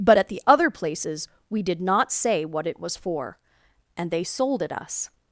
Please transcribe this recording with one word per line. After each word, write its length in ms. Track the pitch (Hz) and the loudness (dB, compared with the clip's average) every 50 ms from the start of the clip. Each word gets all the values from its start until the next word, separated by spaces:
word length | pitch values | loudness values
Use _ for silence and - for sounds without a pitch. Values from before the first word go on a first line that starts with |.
| 202 | 8
But 140 | 214 214 | 8 6
at 140 | 202 190 - | 6 6 0
the 120 | 202 175 _ | -6 -2 _
other 220 | - 277 294 339 294 | 6 6 6 6 0
places 580 | - - 180 156 151 - - 165 156 156 - _ _ _ _ _ | 0 -2 -6 -6 -4 -6 -6 -8 -8 -8 -10 _ _ _ _ _
we 120 | 214 214 | -6 -4
did 200 | 190 185 175 165 | -2 -2 -4 -2
not 280 | 185 190 202 214 254 - | 0 0 2 2 2 0
say 360 | - - - 240 214 160 156 | -4 -4 0 0 0 0 -2
what 200 | 160 156 156 151 | -4 -4 -4 -4
it 140 | 165 - - | -4 -6 -6
was 160 | 170 170 - | -8 -10 -10
for, 420 | - - 190 170 147 127 107 87 _ _ _ _ _ _ _ _ _ _ _ _ | -8 -6 -6 -4 -4 -6 -8 -12 _ _ _ _ _ _ _ _ _ _ _ _
and 140 | - 175 170 | -8 -6 -4
they 120 | 165 165 185 | -4 -4 -4
sold 400 | - - - 262 269 277 202 | -6 -2 -2 -2 0 0 -2
it 100 | 175 147 | -4 -6
us. 380 | 147 - - - - - - - _ _ _ _ | -6 -10 -10 -10 -10 -10 -10 -12 _ _ _ _